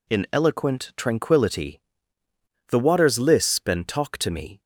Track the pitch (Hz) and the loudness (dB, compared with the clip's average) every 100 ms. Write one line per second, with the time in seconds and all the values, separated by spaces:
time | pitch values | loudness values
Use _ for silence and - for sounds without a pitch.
0 | _ 107 - 139 160 - 143 131 - - | _ -2 -2 0 0 0 -4 -4 -10 -8
1 | 127 113 - 160 104 - 71 - _ _ | -6 -6 2 2 2 -2 -10 -12 _ _
2 | _ _ _ _ _ _ _ 123 135 175 | _ _ _ _ _ _ _ 0 2 4
3 | 156 117 135 135 - - - 87 85 147 | 2 2 2 4 2 -4 -2 -4 -4 -6
4 | 147 - - 82 76 - | -6 -6 -6 -6 -10 -18